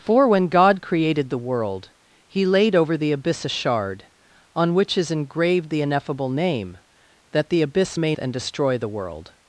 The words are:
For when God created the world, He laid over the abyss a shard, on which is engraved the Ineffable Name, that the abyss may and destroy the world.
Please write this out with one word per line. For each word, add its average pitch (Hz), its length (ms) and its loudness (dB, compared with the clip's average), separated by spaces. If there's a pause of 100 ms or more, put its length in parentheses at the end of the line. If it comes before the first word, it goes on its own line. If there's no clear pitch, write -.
For 254 260 4
when 190 200 4
God 185 340 4
created 160 480 0
the 131 80 -4
world, 117 540 -4 (360)
He 190 160 -2
laid 190 320 4
over 160 220 4
the 151 140 0
abyss 147 340 -2
a 143 40 -4
shard, 101 560 -4 (500)
on 170 180 2
which 196 240 2
is 165 140 -2
engraved 160 580 -2
the 151 140 -2
Ineffable 139 460 -2
Name, 127 500 -4 (540)
that 151 180 -2
the 170 100 2
abyss 165 380 -2
may 156 200 0
and 131 140 -6
destroy 131 460 -2
the 117 100 -4
world. 90 460 -10 (160)